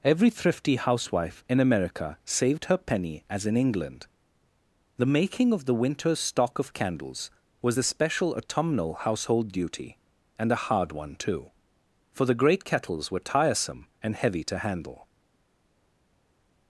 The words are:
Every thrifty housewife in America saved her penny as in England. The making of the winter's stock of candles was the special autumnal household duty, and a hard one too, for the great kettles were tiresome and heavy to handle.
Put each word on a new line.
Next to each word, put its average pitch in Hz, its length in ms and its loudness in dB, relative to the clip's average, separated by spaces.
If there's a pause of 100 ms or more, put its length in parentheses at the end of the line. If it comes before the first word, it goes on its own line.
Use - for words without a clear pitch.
Every 170 280 6
thrifty - 460 0
housewife 92 680 0
in 127 120 2
America 95 640 2
saved 139 400 0
her 185 120 4
penny 90 520 -4
as 98 160 -6
in 107 100 0
England. 92 520 0 (880)
The 123 80 2
making 190 480 2
of 156 120 -2
the 127 100 2
winter's 147 440 0
stock - 380 0
of - 160 -4
candles 73 560 -6 (320)
was 120 160 2
the 127 80 2
special 160 520 0
autumnal 123 600 -2
household 113 560 0
duty, 87 480 -6 (400)
and 113 140 0
a - 160 -2
hard 90 240 0
one 76 240 -10
too, 80 340 -4 (600)
for 131 140 0
the 123 120 2
great 156 240 4
kettles 90 480 -4
were - 240 -6
tiresome 123 540 0 (120)
and 110 140 -4
heavy 90 300 -2
to 95 140 -6
handle. 87 480 -8 (1600)